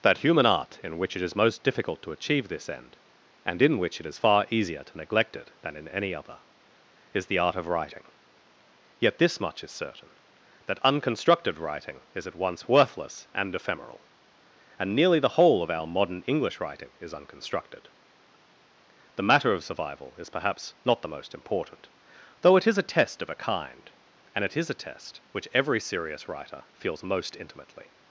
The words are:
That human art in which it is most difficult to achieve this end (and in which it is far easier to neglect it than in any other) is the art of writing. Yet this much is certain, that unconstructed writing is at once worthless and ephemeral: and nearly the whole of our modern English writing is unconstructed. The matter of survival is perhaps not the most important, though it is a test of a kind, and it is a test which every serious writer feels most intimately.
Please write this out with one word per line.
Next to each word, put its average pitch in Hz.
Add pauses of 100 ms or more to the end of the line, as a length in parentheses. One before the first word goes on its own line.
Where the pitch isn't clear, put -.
That 98
human 143
art 85
in 82
which 92
it 92
is 87
most 110
difficult 117
to 85
achieve 127
this 85
end 64 (480)
(and 87
in 147
which 90
it 82
is 76
far 104
easier 87
to -
neglect 107
it - (100)
than 78
in 78
any 95
other) 76 (760)
is 92
the 98
art 90
of 87
writing. 82 (960)
Yet 110
this 165
much 87
is -
certain, - (560)
that -
unconstructed 135
writing 76 (140)
is 90
at 85
once 90
worthless -
and 98
ephemeral: - (760)
and 98
nearly 165
the 135
whole 156
of 82
our 80
modern 90
English 127
writing 73 (100)
is 82
unconstructed. - (1300)
The 98
matter 127
of 87
survival 73
is 87
perhaps 90 (100)
not 123
the 78
most 71
important, - (520)
though 185
it 185
is 208
a -
test -
of 90
a 78
kind, 73 (420)
and 101
it 98
is 165
a -
test - (100)
which -
every 131
serious 82
writer 71 (100)
feels -
most 92
intimately. - (200)